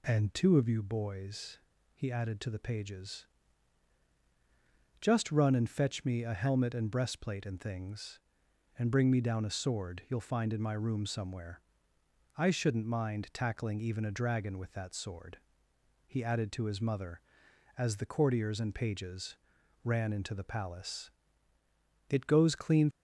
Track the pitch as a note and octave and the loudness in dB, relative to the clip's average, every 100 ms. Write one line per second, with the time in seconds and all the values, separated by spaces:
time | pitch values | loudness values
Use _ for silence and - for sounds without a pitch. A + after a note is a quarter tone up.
0 | - A2+ G#2 - F#3+ D#3+ A#2 A2+ G2+ A2+ | 2 2 2 4 6 6 6 0 0 -4
1 | G#2 G2 G2 G#2+ - - _ _ _ _ | -4 -6 -10 -12 -14 -16 _ _ _ _
2 | C3 A#2+ A2+ G#2+ B2+ G#2+ - A2 G2+ F#2+ | -4 -2 -2 -4 -4 -6 -4 -4 -4 -10
3 | F#2+ - - _ _ _ _ _ _ _ | -12 -14 -16 _ _ _ _ _ _ _
4 | _ _ _ _ _ _ _ _ _ _ | _ _ _ _ _ _ _ _ _ _
5 | - A3+ - D3+ C#3 C3 A2+ - C#3 - | 4 4 4 4 6 6 2 2 0 0
6 | C3+ A#2+ A#2 F#2 C3+ C3 A#2+ A#2+ A2 B2 | -2 -2 -2 0 2 2 2 0 -2 0
7 | B2+ - - G2 G2+ F#2 A2 F#2 F#2 G#2+ | -2 -4 -8 -8 -8 -8 -8 -8 -8 -10
8 | - - _ _ _ _ _ - A#2+ C3+ | -14 -18 _ _ _ _ _ -4 2 4
9 | C3 B2+ A#2+ A2+ G#2+ - C#3+ A2+ F2+ F2+ | 6 4 2 -2 -2 -2 -2 -2 -4 -10
10 | - B2 - A#2+ A2 A2 A2 G#2+ A2+ G#2+ | -6 -6 -2 -2 -2 -2 -2 -2 -2 -2
11 | G2+ - F#2+ F#2 E2+ E2+ _ _ _ _ | -2 -4 -6 -8 -12 -16 _ _ _ _
12 | _ _ _ - F3 - D#3+ A#2 A2 A#2 | _ _ _ 0 0 2 0 0 -2 -2
13 | A2 G#2 G2+ - B2 A2+ A2+ G#2+ A2+ G#2+ | -2 -4 -6 -4 -4 -2 -4 -2 -2 -2
14 | G#2+ G2 A#2+ A#2 G#2 F#2+ F2+ - F#2 - | -4 -2 -2 -2 -4 -8 -8 -10 -10 -10
15 | G#2 E2+ E2+ F#2 _ _ _ _ _ _ | -10 -12 -14 -20 _ _ _ _ _ _
16 | _ C3 A#2 A#2 G#2+ - A2 G2 A2+ G#2 | _ -4 0 0 0 -2 -2 0 0 0
17 | F2+ E2+ _ _ - _ _ - B2 G2+ | -4 -10 _ _ -20 _ _ -4 -2 -2
18 | - - C#3+ A#2+ G#2+ G#2+ G#2+ - A#2 G2+ | -4 2 2 2 0 -2 -4 -2 -4 -4
19 | F#2 F#2 - - _ _ _ _ A#2+ A#2 | -8 -10 -12 -14 _ _ _ _ -2 0
20 | A2 G#2+ F#2+ G2 - A2+ F#2 F2 - - | 0 -2 -4 -8 -6 -6 -6 -8 -10 -12
21 | - _ _ _ _ _ _ _ _ _ | -14 _ _ _ _ _ _ _ _ _
22 | _ C#3 - D3+ E3 - - D#3 D3+ - | _ -2 6 6 6 4 4 6 6 4